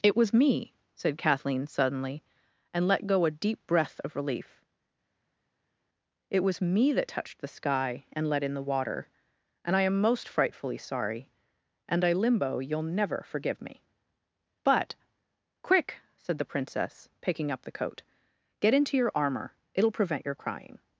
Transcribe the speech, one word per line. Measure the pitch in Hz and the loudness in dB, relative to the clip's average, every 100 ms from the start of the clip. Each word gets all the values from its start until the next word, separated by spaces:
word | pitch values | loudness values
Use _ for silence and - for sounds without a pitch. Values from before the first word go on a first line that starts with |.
"It | 208 | 4
was | 226 214 | 4 4
me," | 226 285 151 - _ _ | 4 4 2 -4 _ _
said | - - 139 | -4 -2 0
Kathleen | 165 139 143 131 147 | 0 2 0 -2 -2
suddenly, | - 131 135 131 147 _ _ _ _ _ | 0 0 0 -6 -8 _ _ _ _ _
and | 175 180 | -2 0
let | 196 | 0
go | 190 196 | 2 2
a | 165 | 2
deep | 151 208 220 - | 0 -4 -4 0
breath | 170 156 - | 0 0 -6
of | 151 | -8
relief. | 160 143 120 - _ _ _ _ _ _ _ _ _ _ _ _ _ _ _ _ _ _ | -4 -4 -4 -8 _ _ _ _ _ _ _ _ _ _ _ _ _ _ _ _ _ _
"It | 190 | 0
was | 190 180 | 0 0
me | 175 196 269 | 0 2 2
that | 226 - | 2 -2
touched | - - - | -8 -8 -10
the | 143 | -12
sky | - 147 135 131 127 _ | -6 -2 0 -2 -6 _
and | 156 156 | -4 0
let | 147 | 0
in | 139 | -2
the | 139 | -4
water; | 139 135 123 95 - _ _ _ _ _ | -2 -2 -2 -6 -8 _ _ _ _ _
and | - 190 | -2 0
I | |
am | 190 196 | 2 2
most | 214 247 - | 2 0 -2
frightfully | - 135 - 131 120 | 0 0 -2 -8 -8
sorry, | - 131 107 113 - _ _ _ _ _ - | -6 -4 -4 -6 -12 _ _ _ _ _ -4
and | 175 | 0
I | 175 | 2
limbo | 175 226 226 135 127 | 2 2 2 0 -2
you'll | 135 156 | -2 -4
never | 160 180 196 151 | -2 -2 -2 -4
forgive | - - 143 107 | -4 -4 -4 -6
me. | - - _ _ _ _ _ _ _ _ | -10 -16 _ _ _ _ _ _ _ _
But," | - 240 - - _ _ _ _ _ _ | 2 2 0 -10 _ _ _ _ _ _
"Quick," | - 277 - - _ _ | 2 2 2 -14 _ _
said | - 151 | -6 -4
the | |
Princess, | - 143 131 - 92 - - _ | -2 -4 -4 -4 -6 -8 -20 _
picking | - 135 147 | -6 -2 -4
up | 131 | -4
the | - | -10
coat, | - 104 - _ _ _ _ _ _ | -6 -6 -6 _ _ _ _ _ _
"get | 214 | 4
into | 277 285 269 | 4 4 2
your | 240 | 2
armor; | 151 147 123 - _ _ | 2 0 0 -6 _ _
it'll | - 220 | 0 0
prevent | - 185 143 | 2 0 0
your | - | -4
crying." | 143 - 90 - - _ | -6 -6 -8 -12 -20 _